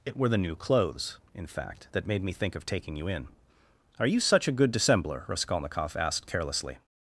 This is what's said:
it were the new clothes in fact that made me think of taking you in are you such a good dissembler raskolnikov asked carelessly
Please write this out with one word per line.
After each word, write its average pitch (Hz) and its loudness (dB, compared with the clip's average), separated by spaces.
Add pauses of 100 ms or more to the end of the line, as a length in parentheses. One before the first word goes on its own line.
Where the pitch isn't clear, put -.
it 127 -6
were 127 4
the 113 4
new 87 0
clothes - 0 (160)
in 87 -8
fact - -10
that - -2
made 101 0
me 95 -2
think 92 -4
of 80 -10
taking 82 -6
you 76 -6
in 78 -4 (720)
are 117 2
you 208 2
such - 4
a 135 0
good 131 6
dissembler 87 2
raskolnikov 80 -4
asked 82 -2
carelessly 71 -4 (260)